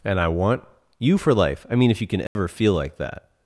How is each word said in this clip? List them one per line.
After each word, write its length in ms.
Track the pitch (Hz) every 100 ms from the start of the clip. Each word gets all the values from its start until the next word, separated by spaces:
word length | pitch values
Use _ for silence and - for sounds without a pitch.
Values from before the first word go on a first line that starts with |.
And 160 | 104 95
I 80 | 85
want 360 | 85 98 131 - _ _ _
you 180 | 127 190
for 160 | 160
life, 320 | 110 76 71 -
I 60 |
mean 160 | 120 123
if 100 | 107
you 60 | 104
can 140 | 92
ever 260 | - 104 90
feel 260 | - 107
like 240 | 87 71 -
that." 340 | 69 - _ _